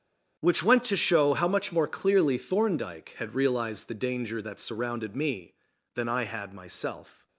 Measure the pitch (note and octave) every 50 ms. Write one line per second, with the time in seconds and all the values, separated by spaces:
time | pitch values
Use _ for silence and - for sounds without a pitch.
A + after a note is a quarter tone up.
0 | _ _ _ _ _ _ _ _ - F3 - - D3+ G3+ B3+ B3 B3 - G3+ -
1 | - - F3+ D#3 C#3+ C#3+ C#3 B2 E3+ F3+ G3 G3 - - F3 E3 D3+ - - -
2 | - F#3+ G3+ F#3+ E3 C#3+ C3 B2+ - - F#3 G3+ A3+ A3 F3+ C3 A2+ F#2 E2+ E2
3 | - - - - A#2 G#2+ A2+ C3 C3+ C3 B2 A#2+ A#2 A2+ A2 - - - A#2+ G#2
4 | B2+ B2+ B2+ B2 A#2+ G#2+ A2+ A2+ G2+ G#2+ G2+ - - - A2+ G#2 B2 A#2+ A#2+ A#2
5 | A2 G#2 G2 C3 D#3 D3+ A#2+ F#2 E2+ - _ _ _ _ _ _ _ _ _ B2
6 | A#2 A#2 A#2+ B2+ A#2 A2 A2+ G#2+ G2+ G2 G2 F#2+ F2+ F2 - - - C#3 G2 E2
7 | E2 - - - _ _ _